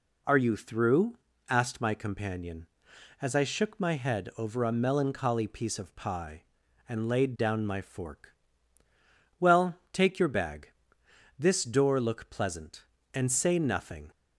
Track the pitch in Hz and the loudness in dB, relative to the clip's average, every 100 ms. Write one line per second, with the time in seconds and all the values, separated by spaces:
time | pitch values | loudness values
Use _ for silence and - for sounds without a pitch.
0 | _ _ - 139 123 104 - 110 117 139 | _ _ 2 4 4 0 -4 0 4 4
1 | 226 - _ _ - 123 123 - 113 107 | 2 -4 _ _ 0 0 0 -2 -2 -2
2 | 107 95 101 90 87 82 82 _ _ - | -6 -6 -6 -6 -8 -12 -16 _ _ -20
3 | - _ 139 143 139 - 214 - 175 151 | -20 _ -2 0 0 -2 -4 -2 -4 -2
4 | 131 107 107 - 110 120 117 117 127 143 | -2 -2 -4 -8 -6 -2 0 0 2 2
5 | 139 135 131 117 107 - 113 - 95 - | 0 0 -2 0 -2 -4 -6 -6 -10 -8
6 | 104 90 80 78 _ _ _ _ - 113 | -6 -6 -8 -14 _ _ _ _ -10 -6
7 | 113 123 135 120 110 110 104 98 - - | -2 0 0 0 0 0 -2 -4 -8 -12
8 | 82 73 - _ _ _ _ _ _ _ | -12 -12 -20 _ _ _ _ _ _ _
9 | _ _ _ _ 175 175 180 165 _ - | _ _ _ _ 6 6 4 -4 _ 2
10 | 190 185 170 110 80 76 - _ _ _ | 2 2 0 0 -4 -8 -18 _ _ _
11 | _ _ _ - 165 185 117 120 139 135 | _ _ _ 0 0 0 0 2 2 2
12 | 117 113 - - 101 82 78 - _ _ | 0 -4 -12 -4 -4 -4 -14 -20 _ _
13 | _ 131 127 - 175 175 143 90 - 80 | _ -2 0 2 2 2 2 -2 -4 -16
14 | 76 _ _ | -16 _ _